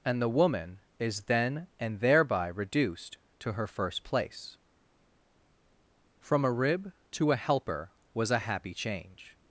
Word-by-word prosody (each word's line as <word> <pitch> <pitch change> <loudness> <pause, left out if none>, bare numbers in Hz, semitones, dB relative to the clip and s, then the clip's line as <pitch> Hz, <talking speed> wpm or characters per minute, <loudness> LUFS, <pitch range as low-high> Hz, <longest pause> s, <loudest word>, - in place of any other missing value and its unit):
And 125 -2 0
the 120 -1 +2
woman 105 - +2 0.2
is 115 -3 -2
then 125 - +1
and 110 -3 -4
thereby 130 - +5
reduced 100 - -2 0.2
to - - -4
her - - -3
first - - -4
place... - - -4 1.6
From 145 -2 +2
a 130 - +4
rib 160 +11 +1 0.2
to 155 -2 +3
a - - +5
helper 135 +1 -1 0.2
was 115 -1 0
a 120 - +5
happy 105 -5 -5
change. 95 -4 -7
120 Hz, 140 wpm, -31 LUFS, 105-145 Hz, 1.6 s, thereby